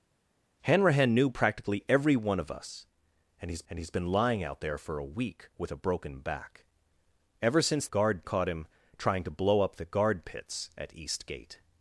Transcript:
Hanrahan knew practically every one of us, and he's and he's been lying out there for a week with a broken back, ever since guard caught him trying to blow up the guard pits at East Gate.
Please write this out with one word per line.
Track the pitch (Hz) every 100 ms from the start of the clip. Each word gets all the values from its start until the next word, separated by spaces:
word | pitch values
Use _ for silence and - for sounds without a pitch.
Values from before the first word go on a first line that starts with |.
| _ _ _ _ _ _
Hanrahan | - 175 190 139 127
knew | 117 139
practically | - 110 - - 101 -
every | 135 151 131
one | 107 95
of | 73
us, | - - - - _ _ _ _ _
and | 85
he's | 82 -
and | 85
he's | 82
been | 95 87
lying | 98 120 110
out | 78 69
there | 80 73
for | - 76
a |
week | 71 85 123 - - -
with | 85
a | 71
broken | 92 87 - 69
back, | 78 71 - - _ _ _ _ _ _ _ _
ever | 113 156
since | 151 151
guard | - 101 107 92
caught | - 98 90
him | 82 80 _ _ -
trying | 117 95
to | 87
blow | 78 95 104
up | 95 -
the | 80
guard | 101 107 95 -
pits | - - - - -
at | 76
East | - - - -
Gate. | 65 53 - _ _